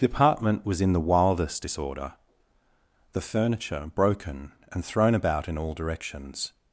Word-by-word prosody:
"The 130 - +6
apartment 120 -5 +3
was 95 -2 -1
in 95 -1 +4
the 85 -2 0
wildest 90 -1 +3
disorder, 70 0 -6 1.0
the - - -3
furniture 110 -9 -2
broken 95 -9 0 0.2
and 90 -2 -6
thrown 110 +1 +4
about 110 - 0
in 80 - -4
all 80 0 -5
directions. 75 -4 -6
90 Hz, 145 wpm, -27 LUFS, 80-110 Hz, 1.0 s, The